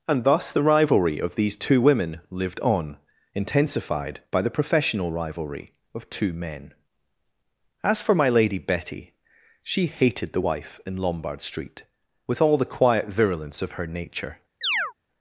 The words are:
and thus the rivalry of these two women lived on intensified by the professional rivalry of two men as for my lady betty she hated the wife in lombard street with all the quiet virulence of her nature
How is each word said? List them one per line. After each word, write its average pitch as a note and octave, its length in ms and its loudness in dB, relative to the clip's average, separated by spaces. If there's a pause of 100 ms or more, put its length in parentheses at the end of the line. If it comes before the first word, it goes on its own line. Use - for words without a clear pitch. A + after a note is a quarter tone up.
and C3+ 160 0
thus C#3+ 280 2
the D3 120 2
rivalry C#3+ 560 4
of F2 160 -4
these G#2+ 200 0
two C3 260 2
women G2+ 480 2
lived F#2 320 -4
on E2 360 -2 (360)
intensified E2 880 -2 (100)
by F#2 120 0
the A2+ 100 -2
professional A2+ 600 0
rivalry D#2+ 600 -8 (240)
of A#2 140 -12
two F#2+ 240 -2
men D#2+ 400 -10 (1080)
as G#3 200 2
for - 120 2
my D#3 140 4
lady A2 300 4
betty F2+ 560 -4 (500)
she - 220 0
hated B2 480 0
the F#2+ 80 0
wife D#2+ 460 -4
in F#2+ 120 -6
lombard E2 460 -4
street - 400 -4 (420)
with - 160 0
all D3+ 160 6
the C3 80 2
quiet A#2+ 400 2
virulence F#2 560 0
of F#2 120 -6
her F2 120 -6
nature - 540 -8 (800)